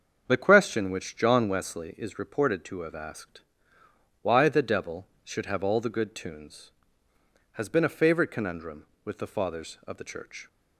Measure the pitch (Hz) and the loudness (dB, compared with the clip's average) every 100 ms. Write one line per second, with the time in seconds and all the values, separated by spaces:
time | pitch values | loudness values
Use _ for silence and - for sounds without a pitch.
0 | _ _ - 127 - 202 - 117 95 92 | _ _ 0 2 8 8 8 -4 -2 -4
1 | - - 113 123 107 95 - 85 82 - | -6 0 4 4 4 -2 -4 -10 -12 -10
2 | 110 - 101 - 139 92 - 92 80 78 | -10 -8 -6 0 0 0 -6 -10 -10 -10
3 | 78 - - - _ _ _ _ _ _ | -12 -14 -20 -20 _ _ _ _ _ _
4 | _ _ 101 120 151 151 117 101 87 82 | _ _ 4 4 6 2 2 -2 -2 -12
5 | - _ - - 92 98 98 113 113 113 | -14 _ -10 -8 -4 -2 0 0 0 -2
6 | 107 - 90 76 73 - - _ _ _ | -4 -6 -12 -14 -18 -20 -20 _ _ _
7 | _ _ _ _ _ - 104 160 151 - | _ _ _ _ _ -8 -2 0 0 2
8 | 160 165 156 - 98 85 82 76 - _ | 4 4 0 -2 -4 -6 -10 -14 -20 _
9 | - - 110 - 92 82 78 - - - | -10 -8 -6 -2 -2 -4 -12 -16 -14 -12
10 | - - - - - _ _ | -12 -12 -14 -18 -20 _ _